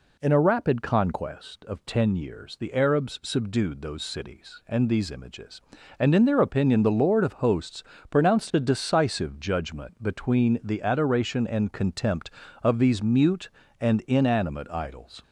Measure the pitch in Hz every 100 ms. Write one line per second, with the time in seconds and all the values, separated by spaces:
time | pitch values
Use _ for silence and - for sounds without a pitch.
0 | _ _ 147 147 170 240 160 120 - 113
1 | 92 - 76 80 - - - 98 - 117
2 | 110 92 69 107 - - 113 127 139 147
3 | 131 - - 131 107 117 95 69 76 76
4 | - - - - - - - 117 120 113
5 | 92 65 62 - - - _ - - -
6 | 131 175 247 285 156 135 139 117 107 107
7 | 156 220 156 - 120 90 - - - -
8 | - 147 165 220 - 160 131 127 - 165
9 | 147 - 80 69 87 90 80 76 65 _
10 | 104 - - 123 120 117 104 107 101 131
11 | 147 123 120 127 117 110 104 - 98 -
12 | 117 87 - - - - 117 117 127 107
13 | 107 123 151 190 - _ _ _ 120 110
14 | - 131 131 117 87 71 69 82 76 64
15 | 55 - _